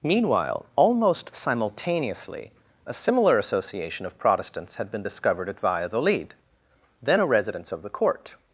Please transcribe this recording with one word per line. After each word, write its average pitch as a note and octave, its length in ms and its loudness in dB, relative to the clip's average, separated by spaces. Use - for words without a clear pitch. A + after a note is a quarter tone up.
Meanwhile, B2 600 0
almost G#3+ 600 4
simultaneously, A#2 1160 -4
a - 60 -8
similar A3 440 4
association F#2+ 680 -4
of F2+ 120 -8
Protestants F2+ 580 0
had G#2 160 -6
been G#2 120 -6
discovered F#2 480 -2
at G2+ 100 -8
Valladolid, F#2+ 760 -2
then E3 200 2
a G3 80 2
residence G2+ 440 0
of E2 120 -6
the G2+ 60 -12
court. - 460 -2